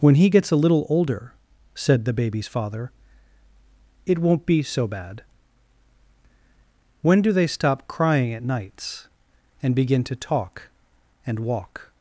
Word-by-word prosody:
When 145 -1 +8
he 190 +6 +6
gets 205 -1 +4
a 160 - +3
little 155 0 +4
older," 130 - -1 0.4
said 125 -6 +2
the 125 - -1
baby's 110 -3 -3
father," 115 +2 -6 1.1
it 185 -2 +2
won't 170 -2 +2
be 165 -3 +3
so 130 -3 -3
bad. 100 +1 -12 1.8
When 180 +6 +5
do 215 0 +2
they 185 -2 +3
stop 140 -3 -1
crying 150 -8 +1
at 115 - -10
nights, 120 -5 -7 0.5
and 130 -2 +1
begin 130 -1 +2
to 130 0 -6
talk 125 - -5 0.6
and 115 -2 -5
walk? 115 -4 -7
130 Hz, 140 wpm, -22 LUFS, 115-160 Hz, 1.8 s, When